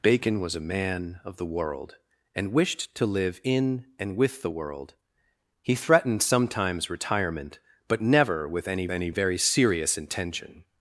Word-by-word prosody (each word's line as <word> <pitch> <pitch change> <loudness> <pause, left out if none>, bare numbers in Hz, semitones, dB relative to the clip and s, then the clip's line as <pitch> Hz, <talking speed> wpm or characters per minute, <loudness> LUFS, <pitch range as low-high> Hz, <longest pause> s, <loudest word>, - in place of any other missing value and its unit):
Bacon 115 -3 +4
was 85 -2 -3
a 85 - -6
man 90 +1 -4
of 100 - -13
the 90 - -5
world, 85 0 -6 0.4
and 95 +3 -4
wished 165 +2 +1
to 120 - +1
live 95 -4 -2
in 130 -1 0
and 100 0 -6
with 135 +1 +1
the - - -3
world. 75 -4 -8 0.7
He 125 - +1
threatened 125 -5 +4
sometimes 100 -9 +1
retirement, 85 -5 -3 0.3
but 115 -1 +1
never 120 - +4
with 85 +4 -5
any 95 -1 -2
any 90 -1 -3
very 90 0 0
serious 80 -2 +4
intention. 85 +3 -7
95 Hz, 155 wpm, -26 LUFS, 85-120 Hz, 0.7 s, Bacon